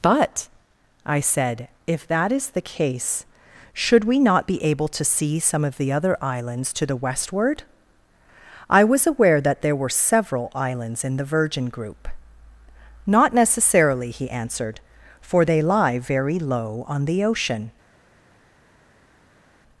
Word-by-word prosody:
"But," - - +2 0.6
I 150 -1 0
said, 125 -4 0 0.2
"if 165 -2 -4
that 165 +5 0
is 265 0 -1
the 180 - -4
case 130 -8 -3 0.5
should 235 -3 +4
we 245 +5 +2
not 220 -9 +3
be 185 - -3
able 155 0 -1
to 150 0 -5
see 150 +2 +1
some 155 -1 +2
of 145 -2 -4
the 135 -2 -2
other 180 +6 0
islands 125 -1 -5
to 155 - -2
the 140 - -3
westward?" 190 - -2 1.1
I 195 +2 +7
was 260 +5 +4
aware 230 - +4
that 140 0 -1
there 150 -1 0
were 135 -2 -4
several 135 - +2
islands 125 -3 -5
in 130 0 -4
the 140 - -5
Virgin 155 -3 -2
Group. 115 -4 -13 1.0
"Not 220 +5 +5
necessarily," 185 - +4
he 130 +3 -8
answered, 120 -2 -7 0.4
"for 175 -2 +2
they 160 -1 +2
lie 175 - +2
very 140 +5 -2
low 120 -6 -5
on 145 -1 -4
the 175 +6 -1
ocean." 125 - -2
150 Hz, 140 wpm, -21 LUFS, 125-185 Hz, 1.1 s, I